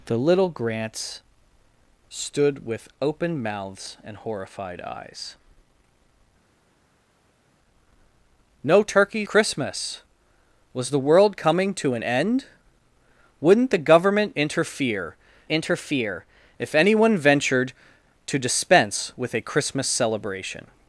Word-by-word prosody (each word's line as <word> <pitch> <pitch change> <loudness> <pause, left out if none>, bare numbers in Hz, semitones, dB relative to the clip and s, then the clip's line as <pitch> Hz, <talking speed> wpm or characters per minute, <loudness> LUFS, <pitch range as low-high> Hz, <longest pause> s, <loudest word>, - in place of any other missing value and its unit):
The 115 - -2
little 180 +9 +3
Grants 110 -6 -7 0.9
stood 145 -1 -2
with 115 -1 -9
open 155 +2 -3
mouths 100 -3 -9
and 110 -2 -16
horrified 100 -4 -11
eyes. - - -13 3.3
No 185 +10 +5
turkey 200 +1 +1
Christmas! 200 - -1 0.7
Was 125 0 -5
the 145 0 0
world 190 +9 +5
coming 185 +5 +1
to 140 -6 -2
an 115 -2 -5
end? 220 - 0 0.9
Wouldn't 245 +6 +5
the 200 - +3
government 200 +5 +4
interfere 145 - -3 0.3
interfere 155 - -3 0.4
if - - -7
anyone 215 +6 +5
ventured 135 -4 +3 0.5
to - - -2
dispense - - +3
with - - -7
a - - -2
Christmas 135 -1 -2
celebration? 100 -4 -3
145 Hz, 100 wpm, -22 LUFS, 115-190 Hz, 3.3 s, No